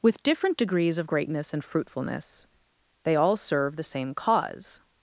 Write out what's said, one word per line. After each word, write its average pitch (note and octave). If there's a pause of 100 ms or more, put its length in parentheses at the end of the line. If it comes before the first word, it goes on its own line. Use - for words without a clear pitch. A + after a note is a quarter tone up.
With A3+
different E4+
degrees F3
of E3
greatness D3+
and D3+
fruitfulness, - (560)
they D#3
all F3
serve C#3+
the D#3
same C3
cause. - (240)